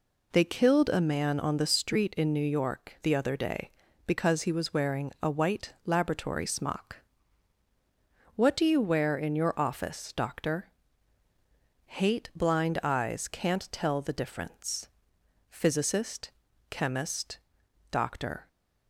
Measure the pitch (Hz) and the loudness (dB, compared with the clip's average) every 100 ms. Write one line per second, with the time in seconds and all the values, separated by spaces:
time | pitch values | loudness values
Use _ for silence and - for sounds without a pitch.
0 | _ _ _ 175 175 - 247 285 294 180 | _ _ _ 2 2 4 6 6 4 4
1 | 160 143 147 143 151 151 151 - - 214 | 2 2 0 0 0 0 2 0 2 0
2 | 202 - 156 151 147 147 135 - - - | 0 0 0 2 0 0 0 -4 -12 -4
3 | 160 143 131 139 101 57 - _ _ _ | 0 2 0 -2 -2 -4 -8 _ _ _
4 | - - 170 160 - 165 165 156 143 139 | -4 2 2 2 0 -2 -2 0 0 -2
5 | 143 - 160 147 160 208 - - - 170 | -4 -4 -2 2 0 0 -8 -10 0 0
6 | 170 156 - - - - 139 - _ - | 0 -4 -4 -4 -4 -4 -4 -6 _ -20
7 | _ _ _ _ _ _ _ _ _ _ | _ _ _ _ _ _ _ _ _ _
8 | _ _ _ - 254 285 320 311 196 160 | _ _ _ 2 2 4 2 4 4 2
9 | 151 143 151 151 165 - 139 - 85 - | 4 2 0 2 0 2 -2 -2 -8 -8
10 | - - 120 - 156 160 - _ _ _ | -8 -4 -4 -4 -4 -6 -8 _ _ _
11 | _ _ _ _ _ _ _ _ _ - | _ _ _ _ _ _ _ _ _ 0
12 | 190 233 - - 170 160 165 160 147 135 | 0 0 -6 -2 2 2 2 0 0 0
13 | 113 117 - - 175 147 - - 160 143 | 0 -4 -8 -4 -2 -2 -4 -4 0 0
14 | 143 143 123 - 82 - - - - _ | -2 -6 -6 -6 -10 -8 -8 -8 -10 _
15 | _ _ _ _ _ - 165 147 143 196 | _ _ _ _ _ 0 2 2 0 -2
16 | 226 - - _ _ _ _ - 143 131 | -2 -10 -16 _ _ _ _ -4 -2 -2
17 | 156 - - - _ _ _ _ _ 123 | -4 -6 -8 -12 _ _ _ _ _ -2
18 | 120 - 123 - - _ _ _ | -2 -4 -6 -6 -12 _ _ _